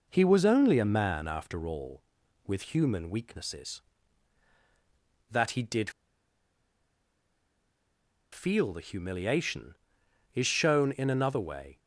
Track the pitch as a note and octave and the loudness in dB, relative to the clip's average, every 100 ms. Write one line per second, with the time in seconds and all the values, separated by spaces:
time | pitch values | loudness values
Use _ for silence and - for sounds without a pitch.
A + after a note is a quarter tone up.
0 | _ - F#3 G3 G3+ B3+ C#4 C3+ G#2 G#2+ | _ 4 6 6 6 6 6 6 4 2
1 | G2+ D#2 D#2+ D#2 - E2+ E2 D#2 C2 C2 | 2 -2 -4 -6 -6 -6 -6 -6 -10 -14
2 | _ _ _ _ - G2 - D#3+ D3 F#2+ | _ _ _ _ -6 -6 -2 0 0 0
3 | E2 A2 A2+ - - C#2+ - - _ _ | -4 -6 -8 -12 -12 -10 -14 -16 _ _
4 | _ _ _ _ _ _ _ _ _ _ | _ _ _ _ _ _ _ _ _ _
5 | _ _ _ A#2+ A2+ - A2+ A2+ G#2+ - | _ _ _ -2 0 -2 -2 -2 -4 -8
6 | _ _ _ _ _ _ _ _ _ _ | _ _ _ _ _ _ _ _ _ _
7 | _ _ _ _ _ _ _ _ _ _ | _ _ _ _ _ _ _ _ _ _
8 | _ _ _ - F3+ D3 G#2+ E2 - G2 | _ _ _ -8 -2 0 0 -4 -10 -8
9 | F2 F2+ F#2+ D#3 - - A1+ - _ _ | -6 -4 -2 -2 -2 -8 -14 -20 _ _
10 | _ _ _ B2 C3 - E3 D3 C#3 C3 | _ _ _ -4 -2 0 2 4 2 0
11 | C3+ C3 C3+ C3+ E2+ C#2 C#2 - | -2 0 0 -2 -6 -10 -14 -20